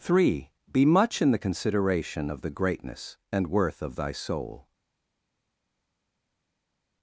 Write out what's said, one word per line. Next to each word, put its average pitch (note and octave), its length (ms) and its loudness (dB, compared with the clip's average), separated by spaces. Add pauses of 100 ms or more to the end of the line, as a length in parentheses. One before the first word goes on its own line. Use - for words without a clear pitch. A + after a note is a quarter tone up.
Three, C#3+ 480 2 (220)
Be C3 140 4
much F3+ 360 4
in C#3+ 120 6
the G#2+ 60 0
consideration F#2+ 960 0
of D2 120 -6
the E2 100 -6
greatness D2+ 680 -4 (140)
and F#2+ 160 0
worth E2+ 340 0
of C#2+ 140 -8
thy C#2+ 160 -4
soul. B1 560 -8 (2250)